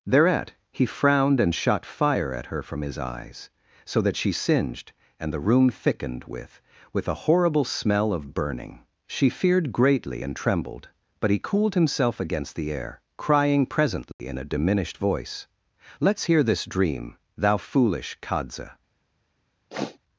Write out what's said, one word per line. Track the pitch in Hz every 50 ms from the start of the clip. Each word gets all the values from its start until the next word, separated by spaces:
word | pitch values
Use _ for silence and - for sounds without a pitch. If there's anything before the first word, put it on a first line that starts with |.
| _
Thereat, | 101 120 139 160 185 165 90 - - - _ _ _
he | _ - 131
frowned | 113 - - - 143 143 139 135 143 143 120
and | 104 85 -
shot | - - 127 107 95 -
fire | - - - 147 147 139 104 80 67 64
at | 62 -
her | - - 76 73
from | - - 73
his | 73 71 64
eyes, | 71 65 62 62 58 55 57 60 - - - _ _ _ _ _ _ _
so | - - 117
that | 95 101 85
she | - - 104
singed, | 85 - - - 156 135 80 64 58 - - - _ _ _ _ _ _
and | 80 78 76
the | 73
room | 73 98 120 131 131 123
thickened | 110 - - - - - 73 65 62 57 -
with | - 57 60 58 - - - _ _ _ - - _ -
with | 101 -
a | - 80 - -
horrible | - 165 180 175 170 147 151 131
smell | - - - - 107 104 104 107 110
of | 98 82 73 69 71
burning. | 82 76 73 67 62 57 52 - - _ _ _ _ _
She | _ - - 139 127
feared | - - - 180 180 185 170 131
greatly | 101 - 123 139 143 120 - 69 62 58
and | 62 69 67
trembled, | - - 120 101 87 73 62 57 65 - - _ _ _ _ _ _
but | - 101
he | 101 101
cooled | - - - 208 214 214 -
himself | 185 170 143 - - 131 120 110 -
against | 98 80 87 78 71 - -
the | - 76 76
air, | 76 67 60 57 57 - _ _ _
crying | - - - 151 143 143 143 143 143 135
presently | - - - 151 123 92 71 58 - - - 60
in | 65 65 64
a | 67
diminished | 73 78 73 78 90 104 101 85 - -
voice, | - 98 101 87 69 58 - - - - _ _ _ _ _ _ _ _ - - _
'Let's | 139 185 208 -
hear | - - 165 156
this | 131 110 98 - -
dream, | - - 92 98 82 69 60 58 58 - _ _ _ _ -
thou | 90 101 104 101
foolish | - - - 139 123 110 85 65 62 - - _
Kadza! | - - 98 78 69 62 - - 60 52 - _ _ _ _ _ _ _ _ _ _ _ _ _ _ _ _ _ _ _ - - - - - _ _ _ _